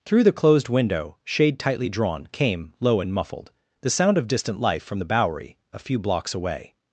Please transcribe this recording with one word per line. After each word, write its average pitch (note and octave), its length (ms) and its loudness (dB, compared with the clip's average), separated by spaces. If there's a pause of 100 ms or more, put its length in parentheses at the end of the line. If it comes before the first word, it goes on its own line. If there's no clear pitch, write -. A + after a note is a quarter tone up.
Through A#3 200 4
the G#3 80 6
closed D#3 360 4
window, F#2+ 560 0
shade D3+ 360 0
tightly B2+ 280 -2
drawn, F#2 440 -2
came, F2 480 -2
low A#2+ 220 2
and F#2 120 -4
muffled, - 380 -6 (300)
the - 100 -2
sound G3 260 2
of C3 100 -2
distant A2+ 320 -2
life F#2+ 240 0
from G2+ 160 -6
the F#2 80 -4
Bowery, F2+ 520 -2 (160)
a - 60 -14
few B2+ 200 -4
blocks F#2 340 -4
away. F2 420 -6 (180)